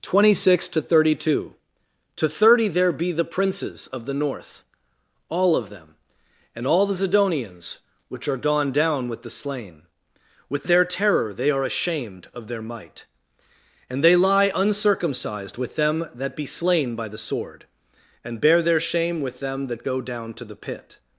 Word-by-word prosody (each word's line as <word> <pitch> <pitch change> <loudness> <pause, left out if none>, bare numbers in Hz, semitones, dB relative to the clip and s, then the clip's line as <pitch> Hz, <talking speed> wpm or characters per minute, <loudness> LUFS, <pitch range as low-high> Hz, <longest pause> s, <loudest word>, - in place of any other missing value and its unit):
Twenty 205 +1 +6
six 180 -1 +5
to 165 -3 -1
thirty 155 0 +2
two 150 - -1 0.6
to 155 - 0
thirty 225 +4 +5
There 180 -1 +1
be 170 +3 -3
the 170 0 -1
princes 195 +3 -1
of 130 -2 -10
the 140 - -4
north, 145 -1 -5 0.7
all 175 +1 +2
of 110 -5 -4
them, 80 -6 -18 0.6
and 120 +2 -7
all 180 +8 +3
the 200 - -1
Zidonians, 175 - -1 0.3
which - - -7
are 135 -2 -1
gone 150 0 0
down 145 -3 0
with 115 - -8
the - - -11
slain; 110 - -2 0.7
with 145 +1 -4
their 175 0 +4
terror 180 - 0
they 135 +7 0
are 135 -1 -1
ashamed 130 - -3
of 120 -3 -12
their 115 -1 -7
might; 115 -1 -11 0.9
and 135 +3 -4
they 170 +2 +7
lie 195 +2 +3
uncircumcised 180 - +1
with 125 - -6
them 155 +1 -1
that 135 +3 -6
be 150 -2 -5
slain 165 -9 +2
by 115 -1 -6
the 110 0 -8
sword, - - -3 0.6
and 115 -2 -9
bear 165 +2 +5
their 165 -1 +2
shame 165 0 -1
with 130 -2 -6
them 135 0 -5
that 120 -2 -8
go 130 -1 -3
down 115 -2 -8
to 120 - -9
the 105 -1 -13
pit. - - -11
150 Hz, 175 wpm, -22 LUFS, 120-180 Hz, 0.9 s, they